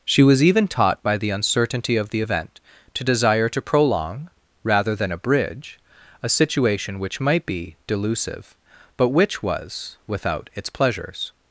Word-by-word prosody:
She 140 Hz, -, +6 dB
was 135 Hz, 0 st, +7 dB
even 200 Hz, +5 st, +6 dB
taught -, -, +1 dB
by 105 Hz, 0 st, +1 dB
the 105 Hz, +1 st, -3 dB
uncertainty 120 Hz, +4 st, 0 dB
of 105 Hz, -2 st, -1 dB
the 110 Hz, 0 st, -2 dB
event 105 Hz, -8 st, -4 dB, 0.3 s
to -, -, -4 dB
desire 115 Hz, -3 st, +3 dB
to 130 Hz, +3 st, -4 dB
prolong, 140 Hz, -, 0 dB, 0.3 s
rather 105 Hz, 0 st, +2 dB
than 100 Hz, -4 st, -3 dB
abridge, 135 Hz, -, -2 dB, 0.4 s
a -, -, -3 dB
situation 115 Hz, -10 st, +1 dB
which 95 Hz, +6 st, -6 dB
might 150 Hz, +5 st, +1 dB
be 90 Hz, 0 st, -7 dB
delusive, 110 Hz, +1 st, -3 dB, 0.4 s
but 125 Hz, -, +3 dB
which 180 Hz, +10 st, +2 dB
was -, -, -6 dB
without -, -, -5 dB
its -, -, -6 dB
pleasures. -, -, -2 dB
115 Hz, 150 wpm, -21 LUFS, 105-140 Hz, 0.4 s, was